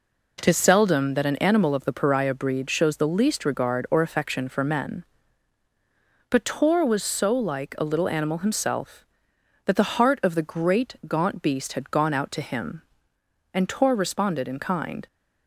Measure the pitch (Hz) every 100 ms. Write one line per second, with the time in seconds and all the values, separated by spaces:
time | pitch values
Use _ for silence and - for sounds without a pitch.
0 | _ _ _ - - 165 - 190 214 147
1 | 139 135 143 143 180 220 160 139 - -
2 | 147 139 135 131 135 131 135 - 156 151
3 | 151 180 269 - 151 131 123 123 123 160
4 | 160 156 - - 131 - 139 151 - -
5 | - _ _ _ _ _ _ _ _ _
6 | _ _ _ 247 - - 302 349 285 208
7 | - - 202 254 202 139 143 - 156 156
8 | 185 156 151 165 202 214 - 120 - -
9 | _ _ _ _ _ _ - 190 208 -
10 | 240 277 190 165 156 165 170 202 262 -
11 | 156 156 180 - 156 135 - - - 151
12 | 156 139 143 - 143 123 98 160 _ _
13 | _ _ _ _ _ 190 185 - 269 233
14 | 180 - 202 151 127 135 - 175 - -
15 | - _ _ _